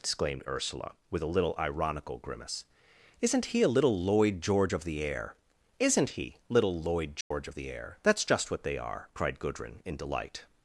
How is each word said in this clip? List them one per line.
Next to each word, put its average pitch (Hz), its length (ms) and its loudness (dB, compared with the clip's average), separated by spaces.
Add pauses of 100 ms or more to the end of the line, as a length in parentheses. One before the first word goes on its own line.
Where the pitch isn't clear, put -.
exclaimed 69 460 -2
Ursula, 65 460 -6 (180)
with 87 100 0
a 80 100 -2
little 87 280 2
ironical 76 580 -2
grimace. 60 480 -10 (560)
"Isn't 240 320 0
he 233 80 4
a 208 60 6
little 120 360 4
Lloyd 104 380 4
George 98 320 2
of 82 140 -2
the 76 180 -4
air!" 64 320 -4 (420)
"Isn't 240 340 4
he! 62 260 -8 (100)
Little 101 340 4
Lloyd 80 360 -2
George 73 320 -6
of 73 80 -12
the 67 160 -8
air! 58 320 -12
That's - 240 2
just - 240 2
what - 120 -2
they 71 140 -2
are," 58 380 -6
cried 71 240 -2
Gudrun 67 480 -6
in 82 100 -4
delight. 69 480 -6 (200)